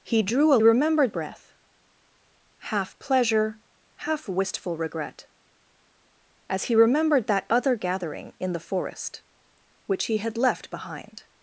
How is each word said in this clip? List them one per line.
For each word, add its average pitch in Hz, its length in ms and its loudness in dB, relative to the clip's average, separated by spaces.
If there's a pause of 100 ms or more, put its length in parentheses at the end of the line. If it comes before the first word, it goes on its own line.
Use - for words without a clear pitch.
He 220 200 2
drew 269 300 2
a 247 80 6
remembered 262 520 4
breath - 420 -10 (1120)
half 202 300 -4
pleasure, 220 640 0 (380)
half - 300 -4
wistful 185 500 -4
regret 160 500 -6 (1200)
as 190 160 -4
he 233 100 0
remembered 269 520 4
that 196 220 0
other 247 260 2
gathering 180 640 -6
in 185 120 -2
the 170 80 -2
forest - 600 -6 (640)
which 190 200 -2
he 220 120 -2
had 226 200 -4
left 233 320 -2
behind. - 540 -12 (180)